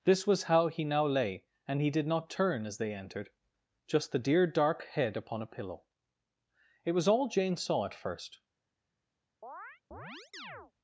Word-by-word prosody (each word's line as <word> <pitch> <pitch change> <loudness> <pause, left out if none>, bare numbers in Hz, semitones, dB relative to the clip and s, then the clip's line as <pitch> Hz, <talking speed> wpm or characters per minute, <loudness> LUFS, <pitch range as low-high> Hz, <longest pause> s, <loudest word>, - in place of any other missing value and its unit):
This 190 +1 +4
was 195 -2 +4
how 165 0 +5
he 160 0 -4
now 150 0 +2
lay, 130 -10 -1 0.2
and 140 +1 -1
he 150 - +3
did 155 0 0
not 165 0 -1
turn 180 - 0
as 105 -1 -8
they 110 -2 -3
entered. 100 0 -10 0.6
Just 155 -1 0
the 140 - 0
dear 155 +9 +4
dark 160 -1 +1
head - - -1
upon - - -6
a - - -7
pillow. - - -11 1.0
It 170 - 0
was 180 +1 +1
all 230 +7 +5
Jane 195 -5 0
saw - - -1
at - - -8
first. - - -9
160 Hz, 160 wpm, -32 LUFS, 140-180 Hz, 1.0 s, how